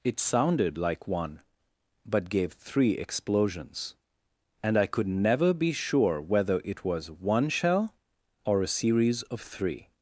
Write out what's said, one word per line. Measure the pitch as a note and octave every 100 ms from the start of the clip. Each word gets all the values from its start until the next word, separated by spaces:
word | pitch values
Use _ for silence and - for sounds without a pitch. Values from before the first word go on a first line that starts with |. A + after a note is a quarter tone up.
It | B2+ A2
sounded | - A#2+ D3+ D#3+ F2+ D2+
like | E2+ E2 -
one, | F2+ D#2+ D2+ _ _ _ _ _ _ -
but | G#2 F2+
gave | G2 F2
three | - - C#3 B2
explosions, | - - - - G2+ G#2 E2+ - - - - _ _ _ _ _ _
and | A2 A2
I | G2
could | - G2
never | F#2+ G#2+ B2+ F3
be | E3+ E3
sure | D3 - C#3+ G2+ D2+
whether | D#2+ G#2 G2 F#2
it | - G2
was | F#2 E2+ E2
one | D#2+ F#2+ A2 D3+
shell, | - F3 F#3 A3 _ _ _ _ _ -
or | G2
a | F#2
series | - A#2 A#2 A#2 A#2+
of | - A#2
three. | - - F#2 C2+ - _